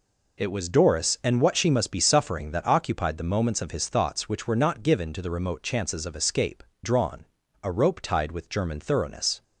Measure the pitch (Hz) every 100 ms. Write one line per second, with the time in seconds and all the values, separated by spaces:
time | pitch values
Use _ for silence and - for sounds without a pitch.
0 | _ _ _ - 104 98 87 120 175 82
1 | - - 120 120 156 - 175 127 - -
2 | - 147 - 82 76 85 117 156 - -
3 | 85 78 85 104 117 107 87 80 - 117
4 | 87 - - 107 - 113 151 127 123 135
5 | 82 80 90 87 90 85 - 123 90 82
6 | 85 76 - - 101 - - _ - 123
7 | 82 64 - _ _ _ 101 87 165 -
8 | - 85 78 85 - 107 87 76 - 139
9 | 76 55 - - _ _